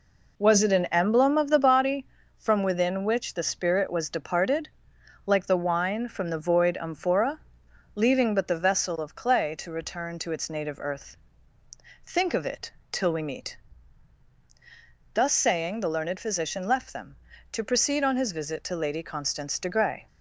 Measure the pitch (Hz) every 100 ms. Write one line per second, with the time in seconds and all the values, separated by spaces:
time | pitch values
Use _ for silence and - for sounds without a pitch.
0 | _ _ _ _ 208 208 208 190 175 170
1 | 196 233 269 302 285 294 262 262 262 277
2 | - _ _ _ - 208 190 180 175 190
3 | 202 240 - - 160 - 175 185 196 170
4 | 160 160 - 175 196 302 302 _ _ _
5 | - - - 196 - 185 175 170 185 214
6 | 240 - 175 160 165 175 175 170 165 156
7 | 180 185 247 311 - - _ - - 208
8 | 233 262 233 202 - 165 185 196 - 165
9 | 151 - 240 247 156 156 - 160 156 175
10 | 170 170 170 160 - 156 151 143 143 139
11 | - - - _ _ _ _ - - -
12 | - 339 370 175 143 - - - _ -
13 | 185 160 151 127 - - - - - -
14 | - _ _ _ _ - - - - _
15 | _ - 277 - 247 175 165 220 185 160
16 | 156 190 226 175 160 190 185 254 - -
17 | 107 143 - - - - 214 247 - 285
18 | 277 254 247 165 147 156 - 175 151 151
19 | 160 151 143 - 147 - 180 208 185 127
20 | - _